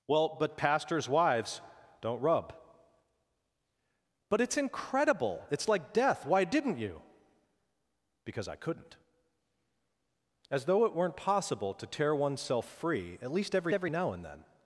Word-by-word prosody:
"Well, 155 Hz, +2 st, +3 dB
but 155 Hz, 0 st, -1 dB
pastors' 150 Hz, -1 st, +1 dB
wives 150 Hz, -4 st, +3 dB, 0.4 s
don't -, -, -4 dB
rub." -, -, +2 dB, 1.8 s
"But 210 Hz, +3 st, +3 dB
it's 245 Hz, +4 st, +1 dB
incredible! 280 Hz, +1 st, +1 dB
It's 145 Hz, -, -1 dB
like 210 Hz, -1 st, +1 dB
death. 235 Hz, -, +3 dB
Why 190 Hz, +6 st, +5 dB
didn't 255 Hz, -, +1 dB
you?" 100 Hz, -9 st, -7 dB, 1.2 s
"Because -, -, -7 dB
I -, -, -9 dB
couldn't." -, -, -8 dB, 1.5 s
"As 140 Hz, -1 st, -2 dB
though 200 Hz, +5 st, +5 dB
it 220 Hz, -, 0 dB
weren't 175 Hz, +1 st, 0 dB
possible 190 Hz, -, -1 dB
to -, -, -12 dB
tear 150 Hz, 0 st, +1 dB
oneself 140 Hz, -4 st, -1 dB
free 90 Hz, -, -4 dB
at 125 Hz, -, -8 dB
least 195 Hz, +3 st, -1 dB
every 180 Hz, -1 st, +1 dB
every 185 Hz, -4 st, 0 dB
now 175 Hz, +3 st, -1 dB
and 90 Hz, -2 st, -12 dB
then." 80 Hz, 0 st, -16 dB
165 Hz, 140 wpm, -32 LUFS, 140-200 Hz, 1.8 s, Why